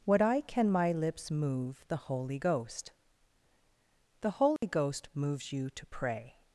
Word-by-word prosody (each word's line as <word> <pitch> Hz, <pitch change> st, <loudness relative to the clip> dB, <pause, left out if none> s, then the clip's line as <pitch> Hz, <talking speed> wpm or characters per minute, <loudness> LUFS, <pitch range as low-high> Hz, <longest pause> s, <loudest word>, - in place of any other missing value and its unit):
What 200 Hz, 0 st, +7 dB
I 235 Hz, +6 st, +5 dB
can 230 Hz, -7 st, +2 dB
my 175 Hz, -2 st, +4 dB
lips 160 Hz, 0 st, -2 dB
move 135 Hz, -4 st, -2 dB
the 165 Hz, -5 st, -4 dB
Holy 135 Hz, +1 st, -3 dB
Ghost?"" 135 Hz, -7 st, -1 dB, 1.3 s
The 215 Hz, -, 0 dB
Holy 275 Hz, +3 st, +4 dB
Ghost 145 Hz, -7 st, -1 dB
moves 145 Hz, -1 st, -3 dB
you 135 Hz, -1 st, -3 dB
to -, -, -12 dB
pray." -, -, -5 dB
155 Hz, 145 wpm, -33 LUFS, 135-205 Hz, 1.3 s, What